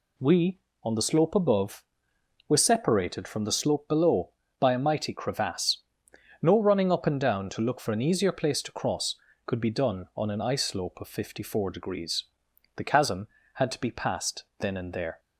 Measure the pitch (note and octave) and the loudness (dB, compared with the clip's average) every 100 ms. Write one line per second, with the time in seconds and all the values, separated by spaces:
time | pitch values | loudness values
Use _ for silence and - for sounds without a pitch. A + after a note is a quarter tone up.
0 | _ _ C3 F#3 F3 F#3 _ _ A#2 A2 | _ _ 4 4 4 -2 _ _ -4 0
1 | - D#3 D#3+ G3+ D#3 G2+ G2+ - _ _ | 2 2 4 2 2 2 0 -8 _ _
2 | _ _ _ _ _ D3 - A3+ D#3+ G#2+ | _ _ _ _ _ 2 4 2 4 2
3 | F2+ - F#2 A2 G#2 - D3 D3 _ D#3 | 2 -6 -8 -4 -2 0 0 0 _ 2
4 | E3+ G#2+ F2 _ _ _ C3 B2 D3 D3+ | 4 2 -2 _ _ _ 2 2 0 -2
5 | - - - F#2 G2 - - - _ _ | -4 -6 -6 -4 -4 -2 -4 -4 _ _
6 | _ - _ - D3+ G#3+ G#3 G3 F#3 E3+ | _ -20 _ -2 2 4 4 4 2 2
7 | E3+ C#3 C3 G2 G2 - A2+ A#2+ - G#2+ | 0 0 0 0 -4 -2 -2 -2 -4 0
8 | C#3+ F3+ G3 - D#3 C3+ - - B2+ F#2 | 0 2 0 0 -2 -2 -6 -4 -4 -2
9 | - - _ _ - A#2+ A2+ A2+ C3 F#2 | -4 -8 _ _ -6 -2 -2 0 -2 -2
10 | F#2 - G#2+ G#2 A2 C#3 - G2 F2+ - | -8 -6 -4 -2 -2 -2 -2 -4 -6 -8
11 | G2+ - G#2 - - A2+ F#2+ F2 G2 F2 | -10 -8 -8 -8 -4 -2 -2 -6 -8 -8
12 | E2 - - _ _ _ _ - - C#3+ | -4 -6 -6 _ _ _ _ -10 2 2
13 | D3 F#2 G#2 _ _ - C3 - A#2+ - | 2 -4 -8 _ _ -2 -2 0 -6 -4
14 | B2+ F2+ - - - _ G2+ F#2+ F2+ F#2 | -4 -4 -6 -8 -20 _ -4 -4 -6 -6
15 | E2 - _ | -6 -8 _